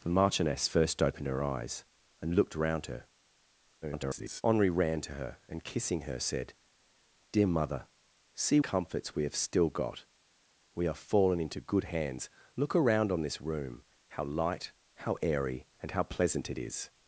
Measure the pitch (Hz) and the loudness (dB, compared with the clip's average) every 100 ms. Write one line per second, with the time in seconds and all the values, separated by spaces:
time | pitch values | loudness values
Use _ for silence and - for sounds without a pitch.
0 | 85 90 98 - 80 - - 85 80 - | 2 4 4 2 0 0 0 2 2 2
1 | 71 - 69 65 71 64 58 - - _ | 0 0 -4 -2 -2 -4 -6 -10 -14 _
2 | _ _ 82 87 - 78 80 80 - 58 | _ _ 0 2 2 0 0 -2 -4 -12
3 | - _ _ _ _ _ _ _ 78 85 | -12 _ _ _ _ _ _ _ -8 -4
4 | 135 - 110 - 117 110 98 85 82 80 | -4 -6 -10 -2 2 4 4 4 2 0
5 | 71 71 64 - - 80 - 117 - 85 | -4 -8 -8 -10 -12 -12 -6 -6 -4 -4
6 | 71 64 - 67 62 - _ _ _ _ | -4 -6 -4 -4 -6 -14 _ _ _ _
7 | _ _ _ 107 101 82 76 69 - _ | _ _ _ 2 4 4 0 -4 -8 _
8 | _ _ _ - - 147 143 95 87 - | _ _ _ -6 4 4 4 0 0 -4
9 | - 82 73 - - 95 80 71 62 - | -2 -2 -2 -2 0 4 4 2 -4 -6
10 | - _ _ _ _ _ _ - 85 76 | -18 _ _ _ _ _ _ -2 -2 -2
11 | - 104 95 87 80 - - 98 82 85 | 2 4 4 2 -2 -6 0 0 0 -4
12 | 73 64 - _ - - 143 175 131 110 | -2 -6 -12 _ -12 -4 2 4 4 4
13 | 107 87 76 - 76 78 67 60 _ _ | 4 2 0 -4 -4 -4 -4 -10 _ _
14 | _ - 71 78 82 90 - _ _ - | _ -6 -4 0 -2 -2 -10 _ _ -10
15 | - 101 82 73 67 64 - _ 85 92 | -4 -2 0 0 0 -4 -12 _ -4 -2
16 | 87 - 90 73 - - 57 - - _ | -2 0 0 0 -4 -6 -8 -8 -12 _